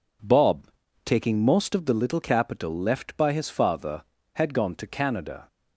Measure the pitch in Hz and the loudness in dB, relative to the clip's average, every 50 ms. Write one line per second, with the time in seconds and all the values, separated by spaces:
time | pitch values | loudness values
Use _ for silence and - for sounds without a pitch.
0 | _ _ _ _ 110 101 120 143 147 107 82 71 - _ _ _ _ _ _ _ | _ _ _ _ 2 4 6 6 6 6 2 0 -6 _ _ _ _ _ _ _
1 | _ - 127 113 - 120 110 107 107 123 156 202 - - - 190 160 - 117 107 | _ 0 0 0 2 0 0 2 4 4 4 2 2 0 -4 -2 0 0 0 0
2 | 120 123 - 165 - - 127 113 117 - 113 - - 82 82 87 92 107 131 - | 0 -2 -2 -6 0 0 0 0 0 -2 -6 -8 -6 -6 -4 -2 -2 -2 -2 -2
3 | - - - - 156 147 143 156 151 - - - 123 92 85 76 80 76 76 76 | -6 -18 -2 0 0 0 0 -4 -6 -6 -2 0 0 0 0 -2 -6 -8 -8 -8
4 | - _ _ _ _ _ _ - 160 151 135 123 107 92 85 - - - - - | -12 _ _ _ _ _ _ -2 -2 0 0 -2 -2 -2 -4 -8 -12 -12 -6 -4
5 | 143 139 123 95 78 71 67 - - _ _ _ _ _ _ | -4 -2 -2 -6 -8 -10 -12 -14 -16 _ _ _ _ _ _